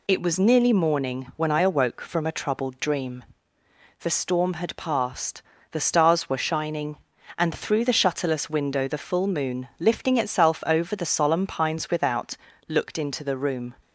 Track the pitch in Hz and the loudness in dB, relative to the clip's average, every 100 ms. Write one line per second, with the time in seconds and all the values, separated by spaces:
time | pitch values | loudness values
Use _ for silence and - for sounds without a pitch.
0 | - 165 175 165 202 247 240 208 165 147 | 0 0 0 2 4 6 6 4 2 0
1 | 131 127 135 - 160 151 185 156 127 - | -2 -6 -8 -4 0 2 2 2 0 -2
2 | - 170 156 - - 131 135 127 151 143 | -6 -2 -2 -4 -4 -2 -4 -4 -2 -2
3 | 131 123 - _ _ _ _ _ - _ | -4 -10 -16 _ _ _ _ _ -20 _
4 | 170 - - 175 180 165 180 - 165 143 | -4 -4 0 0 2 -2 -6 -6 -2 0
5 | 127 127 - - _ _ _ 156 - 175 | 0 -4 -10 -10 _ _ _ -4 2 4
6 | 160 170 - 131 - 160 156 156 151 147 | 6 4 0 -4 -2 -2 -2 -4 -6 -10
7 | _ _ - - 170 - - 214 240 226 | _ _ -18 -2 -2 -2 0 2 2 2
8 | 185 - 165 156 - 151 143 135 135 147 | 2 0 -2 -2 0 -2 0 -2 -2 -4
9 | - 180 196 170 135 127 127 _ 185 226 | -2 -2 0 0 -2 -4 -8 _ 0 2
10 | - 254 - - 160 160 - 160 170 202 | 0 0 0 4 4 4 0 0 0 -4
11 | 170 - 147 165 196 - 160 160 - 175 | -4 0 2 2 -2 -2 -2 -2 -4 -2
12 | 135 120 - - - _ - 147 - - | 0 -2 -6 -14 -16 _ -2 -2 0 -6
13 | 147 131 139 135 139 127 123 123 _ | -4 -4 -4 -2 -2 -2 -8 -12 _